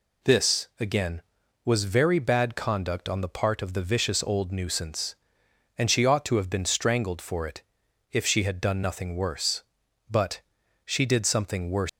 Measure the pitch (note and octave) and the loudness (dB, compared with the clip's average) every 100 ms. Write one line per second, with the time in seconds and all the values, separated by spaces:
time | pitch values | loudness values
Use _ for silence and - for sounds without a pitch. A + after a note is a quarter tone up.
0 | _ _ - A#2 - - - _ G#2+ G#2+ | _ _ 4 4 4 0 -4 _ -2 0
1 | F2+ E2+ _ _ _ _ - A2+ G2+ A2+ | -2 -6 _ _ _ _ 0 0 2 4
2 | D#3+ F3 B2 B2 A#2+ - - G2+ F2 F2+ | 4 2 2 2 2 -2 -2 -2 -2 -4
3 | - F#2+ F2+ - A2 G#2+ F#2+ F#2+ F2+ A#2 | -4 -4 -4 0 0 0 -4 -4 -2 0
4 | - G2 - G2+ F#2 F#2+ F2+ - D#2+ E2 | 0 -2 0 -2 -2 -4 -4 -4 -6 -6
5 | - - _ _ _ _ _ - A2+ - | -8 -10 _ _ _ _ _ -4 0 4
6 | B2 D3 - A2+ F#2 G2 F2+ - A#2 A#2+ | 4 2 2 0 2 -2 -2 0 0 0
7 | G2 F2 - F2 D#2+ - _ _ _ _ | -2 -6 -6 -6 -6 -10 _ _ _ _
8 | _ A#2 - A2 G2 F2+ G2+ F#2+ F#2+ - | _ -2 2 2 2 0 0 0 -2 -4
9 | F2+ F2 F#2 D2 - - _ _ _ _ | -6 -2 -4 -2 -4 -4 _ _ _ _
10 | _ G#2+ F#2+ - _ _ _ _ - - | _ 0 0 -6 _ _ _ _ -8 -2
11 | B2+ B2 G#2 A2 G2+ F#2+ F2 G2 F2+ | 2 2 2 0 -2 -4 -2 -2 -2